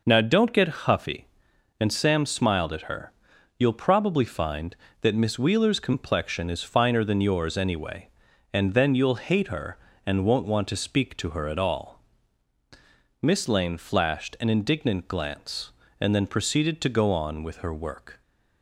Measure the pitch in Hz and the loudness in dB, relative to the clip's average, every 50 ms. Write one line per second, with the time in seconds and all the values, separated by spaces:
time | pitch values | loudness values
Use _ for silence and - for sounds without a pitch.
0 | _ 123 117 113 110 113 143 196 240 226 - 202 190 170 - - - - 107 - | _ 6 6 6 6 6 4 4 4 4 4 2 2 2 -2 -4 2 2 2 2
1 | - - 69 - - _ _ _ _ _ _ _ _ _ _ _ 110 107 - - | 2 -8 -10 -10 -12 _ _ _ _ _ _ _ _ _ _ _ 0 0 0 2
2 | - 151 151 151 147 - - - 123 110 101 92 85 78 80 78 - - - - | 2 2 2 2 0 -2 -2 0 2 2 2 2 0 -2 -6 -10 -8 -8 -10 -10
3 | - - _ _ _ _ _ _ _ _ _ _ 120 117 113 - - - 190 214 | -10 -16 _ _ _ _ _ _ _ _ _ _ 2 2 2 0 2 4 4 4
4 | 208 208 165 147 117 - - - 82 78 73 76 80 87 - _ - - _ _ | 2 0 0 0 0 0 -2 -4 -4 -4 -4 -6 -8 -10 -12 _ -20 -20 _ _
5 | - 113 101 110 113 110 - - 123 160 208 226 220 214 202 - - - 127 - | 0 2 2 2 0 0 0 -2 0 0 2 2 2 2 0 -2 -2 -2 -4 -4
6 | - - 107 87 80 - - - 85 85 87 - - - - 120 117 123 120 113 | -2 -2 -2 -2 -2 -4 -6 -6 -4 -4 -6 -6 -8 -2 0 2 2 4 2 2
7 | 110 104 104 101 101 101 95 87 82 80 - 98 95 95 87 78 76 - - 92 | 2 2 2 2 2 2 2 0 -2 -2 -2 -2 -2 -2 -4 -4 -8 -10 -12 -14
8 | - _ _ _ _ _ _ _ _ _ - 104 98 95 95 123 135 143 131 127 | -16 _ _ _ _ _ _ _ _ _ -2 0 0 2 2 2 2 4 4 2
9 | 135 131 123 - - - 170 202 190 - 95 76 - - 85 _ - - _ _ | 2 2 0 -2 -2 0 0 0 0 -2 -6 -8 -8 -10 -14 _ -20 -20 _ _
10 | _ 98 95 95 95 104 117 92 80 101 107 104 101 - 101 - - - - 143 | _ 0 0 2 4 2 2 2 2 0 -2 -2 -2 -2 -6 -8 -8 -2 -2 -2
11 | 127 - - - - 87 78 85 76 76 78 85 95 90 76 65 - - - _ | -2 -2 -6 -8 -8 -6 -6 -6 -6 -4 -2 -2 -2 -2 -2 -4 -8 -16 -20 _
12 | _ _ _ _ _ _ _ _ _ _ _ _ _ _ - _ _ _ _ _ | _ _ _ _ _ _ _ _ _ _ _ _ _ _ -20 _ _ _ _ _
13 | _ _ _ _ - 143 196 - - - 110 95 90 87 85 82 - - - 98 | _ _ _ _ 0 0 0 0 0 0 0 0 0 0 -4 -8 -6 -2 0 0
14 | 85 80 78 80 - - - - 120 113 110 107 101 110 160 156 - 120 98 92 | 2 0 -2 -6 -8 -16 -10 -4 0 0 0 2 2 0 -2 0 0 -2 -2 -2
15 | 87 _ - 87 76 73 73 - _ - - - - - _ _ _ _ _ _ | -4 _ -6 -6 -4 -6 -8 -10 _ -12 -12 -12 -12 -14 _ _ _ _ _ _
16 | - 104 104 101 101 - - 110 - - - 151 151 160 160 156 - 139 117 113 | 0 2 2 2 0 0 -2 -2 -2 0 0 0 0 0 -4 -2 -4 0 2 2
17 | 107 104 95 82 76 76 78 78 80 80 - - - 85 80 78 82 76 65 - | 2 2 2 0 -2 -4 -6 -8 -8 -10 -10 -8 -8 -8 -6 -6 -8 -10 -10 -12
18 | _ - - _ _ _ _ _ _ _ _ _ | _ -20 -20 _ _ _ _ _ _ _ _ _